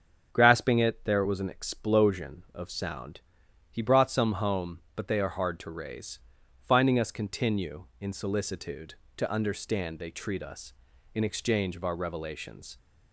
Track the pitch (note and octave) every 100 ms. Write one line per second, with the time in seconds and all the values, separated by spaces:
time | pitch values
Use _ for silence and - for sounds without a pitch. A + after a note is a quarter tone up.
0 | _ _ _ - A#2+ B2 - A#2 A#2 -
1 | - G2+ G2 F#2+ F#2+ - - - G#2+ G#2+
2 | G#2 F#2 C#2+ D#2 - - F2 - F2 C#2+
3 | B1+ - _ _ - _ _ - A2+ C3
4 | C3 - A2+ G2 G#2 G2 F2 E2 _ -
5 | G2+ G#2+ F#2+ G2 F#2 E2+ - E2 C#2+ B1
6 | - - - - _ - - B2+ C3 B2
7 | A2+ - G#2 - A#2+ G#2 E2 D2+ F#2 -
8 | G2+ F#2+ G2 G#2 - F#2 - C#2+ D#2+ -
9 | - - - A2 G#2 G2 - G#2+ E2+ D#2+
10 | E2 - - F#2+ D2+ - - - _ -
11 | - A2 G#2+ - - G#2+ F#2+ F2 F2+ E2+
12 | F2 E2 D#2 D2+ - G#1 - - _ _
13 | _